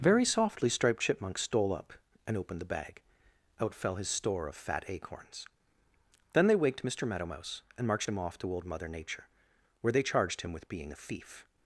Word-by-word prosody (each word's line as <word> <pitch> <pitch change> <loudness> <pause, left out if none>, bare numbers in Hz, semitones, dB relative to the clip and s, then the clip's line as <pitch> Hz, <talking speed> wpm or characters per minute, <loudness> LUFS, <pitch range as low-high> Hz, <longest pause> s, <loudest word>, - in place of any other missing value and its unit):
"Very 210 +9 +8
softly 225 - +4
Striped 120 -1 +4
Chipmunk 95 -2 0
stole 100 -2 +3
up 85 -6 -6 0.3
and 110 - -1
opened 90 -2 -5
the 90 - -5
bag. - - -7 0.6
Out - - -1
fell 95 - -2
his 100 -2 -4
store - - 0
of - - -10
fat - - -4
acorns. - - -10 0.9
Then 170 +5 +8
they 220 - +9
waked 135 -10 +2
Mister 125 +1 -1
Meadow 90 -8 -2
Mouse 75 -5 -7 0.2
and 120 0 -1
marched 105 +1 +2
him 105 -3 -2
off 85 -1 -4
to 95 - -4
old 90 0 -4
Mother 85 -1 -6
Nature, 80 -1 -8 0.5
where 115 +1 +3
they 135 +1 +6
charged - - +2
him 85 -1 -6
with 80 - -12
being 75 -7 -8
a - - -14
thief. - - -10
100 Hz, 200 wpm, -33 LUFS, 90-125 Hz, 0.9 s, they